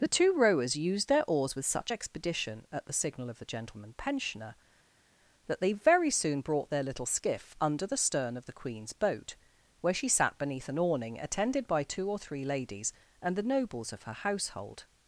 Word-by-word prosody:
The 300 - +4
two 360 +4 +6
rowers 190 - +5
used 185 - 0
their 295 +2 +6
oars 140 -5 +1
with 135 +1 -3
such - - +1
expedition 160 - -4
at - - -7
the 145 - -11
signal 130 -5 -1
of 115 - -12
the - - -11
Gentleman 115 -1 -10
Pensioner, 275 0 -4 0.9
that - - -2
they 190 +2 +3
very 315 - +6
soon 145 - +2
brought 150 -1 -1
their 145 -2 0
little 130 -2 -6
skiff - - -1
under 155 +3 +1
the 275 - -3
stern 130 - +2
of 125 - -11
the - - -13
Queen's 110 -4 -9
boat, - - -1 0.5
where 175 +2 +3
she 265 - -1
sat 250 - +5
beneath 140 -2 -5
an 140 +4 -3
awning, 130 -10 0
attended 235 - -1
by 160 -4 +2
two 190 +7 -4
or 205 0 -2
three 140 -7 -8
ladies, 125 -6 -3 0.3
and 180 0 -1
the 205 +5 -1
nobles 225 - -1
of 105 -3 -13
her 110 - -9
household. 200 - -4
150 Hz, 195 wpm, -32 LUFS, 125-205 Hz, 0.9 s, two